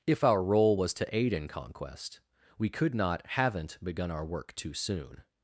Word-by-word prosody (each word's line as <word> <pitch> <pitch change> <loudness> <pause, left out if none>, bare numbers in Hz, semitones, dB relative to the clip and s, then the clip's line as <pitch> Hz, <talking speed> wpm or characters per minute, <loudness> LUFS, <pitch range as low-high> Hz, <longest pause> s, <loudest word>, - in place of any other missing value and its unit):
If 155 -2 +3
our 100 -4 +6
role 105 +2 +6
was 90 -2 0
to - - -3
aid 120 +2 +3
in 75 -2 -3
conquest, - - -10 0.4
we 110 -1 0
could 160 -4 0
not 90 -6 -1
haven't 105 -12 -1
begun 90 0 -4
our 80 -1 -5
work 85 +1 -8
too - - -7
soon. - - -5
95 Hz, 190 wpm, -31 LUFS, 85-110 Hz, 0.4 s, our